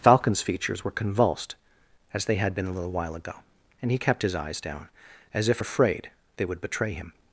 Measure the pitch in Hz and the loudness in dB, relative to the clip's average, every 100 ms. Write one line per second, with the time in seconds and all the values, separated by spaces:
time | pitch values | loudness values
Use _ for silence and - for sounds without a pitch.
0 | 123 123 - 101 - 92 - 98 101 - | 8 8 6 0 -2 -4 -4 -6 -6 -4
1 | 104 98 110 76 - - _ _ _ - | -2 2 2 2 -10 -16 _ _ _ -20
2 | _ 101 - 101 98 92 95 92 90 90 | _ -4 -2 0 0 -2 -4 -4 -4 -4
3 | 82 82 87 - _ _ _ _ 120 127 | -4 -8 -12 -14 _ _ _ _ -2 0
4 | - 123 98 90 76 - 80 71 - - | 0 2 0 0 -6 -6 -6 -8 -12 -20
5 | - - - 104 107 120 110 - 120 - | -20 -20 -8 -2 0 0 -2 4 4 2
6 | - _ _ - 90 85 - - 113 82 | -8 _ _ -4 -4 -2 -6 -4 -4 -4
7 | 82 _ _ | -10 _ _